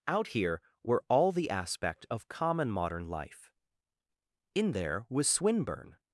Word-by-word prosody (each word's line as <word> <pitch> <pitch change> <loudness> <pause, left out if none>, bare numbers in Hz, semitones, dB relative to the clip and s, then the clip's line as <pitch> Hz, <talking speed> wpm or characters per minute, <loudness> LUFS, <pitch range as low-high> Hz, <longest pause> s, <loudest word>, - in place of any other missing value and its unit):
Out 205 +7 +1
here 90 -8 -1 0.2
were 120 +1 +2
all 180 +3 +6
the 175 -3 -1
aspect 95 -3 -3
of 115 -2 -6
common 165 -4 0
modern 85 -4 -3
life. 80 -3 -10 1.0
In 205 0 +2
there 115 -7 -3
was 140 +2 +3
Swinburne. 210 -1 +1
130 Hz, 135 wpm, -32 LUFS, -, 1.0 s, all